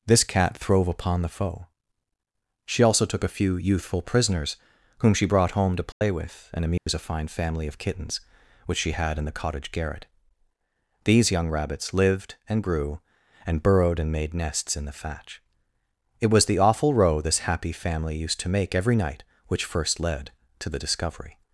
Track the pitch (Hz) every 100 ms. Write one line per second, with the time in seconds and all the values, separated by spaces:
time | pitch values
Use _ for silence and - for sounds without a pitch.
0 | - 117 - 95 90 - - 95 87 -
1 | 92 87 85 - 98 85 87 _ _ _
2 | _ _ _ _ _ _ - - 117 104
3 | 107 98 95 - 98 90 87 95 - 90
4 | - 123 117 87 71 - _ _ _ _
5 | 110 98 98 98 87 101 95 90 - -
6 | 107 85 80 - - - 82 85 - 82
7 | - 80 78 - 82 80 76 - 101 -
8 | 76 - _ _ _ _ - 85 82 76
9 | 80 76 73 - 80 76 - - 78 76
10 | - _ _ _ _ _ _ _ _ _
11 | - 117 110 90 82 78 73 73 - 92
12 | 95 95 - - - 107 95 80 71 73
13 | _ _ _ _ - 80 98 95 87 85
14 | 78 78 78 85 80 - - 73 73 -
15 | 78 78 - - _ _ _ _ _ _
16 | _ _ 110 110 98 92 101 113 151 127
17 | 90 78 78 - - 82 85 - 90 80
18 | 80 78 80 - 87 98 90 92 104 117
19 | 80 69 - _ _ 90 - 87 76 -
20 | 82 71 71 _ _ _ - 76 73 -
21 | 82 - - - _